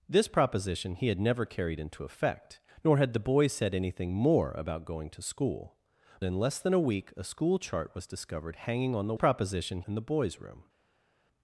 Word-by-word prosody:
This 200 Hz, +5 st, +5 dB
proposition 95 Hz, -6 st, +1 dB
he 125 Hz, -, -1 dB
had 100 Hz, -5 st, +1 dB
never 115 Hz, +2 st, +2 dB
carried 85 Hz, -5 st, -4 dB
into 75 Hz, -1 st, -9 dB
effect, -, -, -3 dB, 0.2 s
nor 155 Hz, -2 st, +7 dB
had 135 Hz, -4 st, +3 dB
the 115 Hz, -, +1 dB
boys 135 Hz, +5 st, +4 dB
said 100 Hz, -3 st, 0 dB
anything 90 Hz, -1 st, -3 dB
more 145 Hz, -, +4 dB
about 80 Hz, -2 st, -6 dB
going 80 Hz, -2 st, -7 dB
to -, -, -16 dB
school. -, -, -4 dB, 0.5 s
In 95 Hz, +1 st, -1 dB
less 130 Hz, +6 st, +1 dB
than 185 Hz, 0 st, +1 dB
a 185 Hz, -, +6 dB
week 110 Hz, -, 0 dB
a 95 Hz, -, -9 dB
school 170 Hz, -, +1 dB
chart -, -, -5 dB
was -, -, -9 dB
discovered 80 Hz, +1 st, -8 dB
hanging 125 Hz, +5 st, -1 dB
on 100 Hz, 0 st, -1 dB
the 110 Hz, -, -1 dB
proposition 95 Hz, -5 st, +1 dB
in 105 Hz, -, -4 dB
the 110 Hz, -, -2 dB
boys' 125 Hz, -, -1 dB
room. -, -, -17 dB
105 Hz, 195 wpm, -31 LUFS, 90-130 Hz, 0.5 s, nor